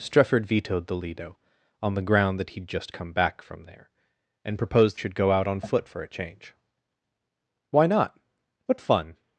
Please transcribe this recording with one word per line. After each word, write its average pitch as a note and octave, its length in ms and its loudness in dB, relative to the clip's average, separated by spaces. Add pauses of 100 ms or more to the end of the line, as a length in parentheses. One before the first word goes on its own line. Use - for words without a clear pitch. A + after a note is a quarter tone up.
Strefford C3 440 2
vetoed G2+ 420 -2
the F#2+ 80 -4
Lido, E2+ 420 -10 (440)
on G2+ 120 -2
the G2 80 -2
ground G2 380 2
that F#2+ 120 -8
he'd F#2 160 -12
just - 240 -8
come E2+ 220 -12
back F2+ 280 0
from - 220 -18
there, - 260 -20 (540)
and G#2+ 140 -6
proposed A2 400 4
should F#2 200 -8
go G2 180 2
out F#2+ 140 2
on G2 140 -4
foot - 280 -4
for - 140 -12
a - 60 -12
change. - 460 -14 (1160)
"Why D3+ 160 6
not? F#3+ 320 0 (480)
What C4 140 0
fun!" E2 360 0 (220)